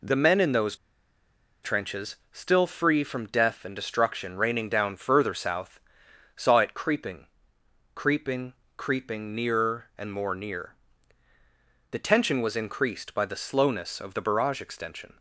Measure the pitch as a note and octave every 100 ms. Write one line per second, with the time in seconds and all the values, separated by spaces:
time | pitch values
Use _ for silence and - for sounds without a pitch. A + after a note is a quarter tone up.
0 | - C3+ D#3 G3 F3 B2 G#2+ - _ _
1 | _ _ _ _ _ _ - G#2 G2 G2+
2 | G#2 - _ - - F#3 F3+ - E3+ D3+
3 | C#3+ C3 A2 A#2+ A2+ - F#2+ G2+ - -
4 | A2+ - F#2 F#2 A2+ A#2+ A2 A2 G2+ F#2+
5 | - C3+ A#2 F2+ F#2+ F2 F#2+ - _ _
6 | - - _ - - A#2+ G#2 - - D3
7 | G#2+ E2+ - _ _ _ _ _ _ -
8 | C#3 D3 C#3 B2+ B2+ _ _ - - C3
9 | - G#2+ G#2+ G#2+ A#2+ A2+ A2+ A#2 - -
10 | G#2 G2+ G2+ F#2 G#2 F2+ - _ _ _
11 | _ _ _ _ _ _ _ _ _ A#2
12 | - A3 - C3+ A2+ A2+ G#2+ - C3 F#2
13 | - - G2+ G2 - C3+ C#3 G#2 F2 -
14 | G2+ F2+ G2 G#2+ C3+ C3+ F#2 - E2 -
15 | - -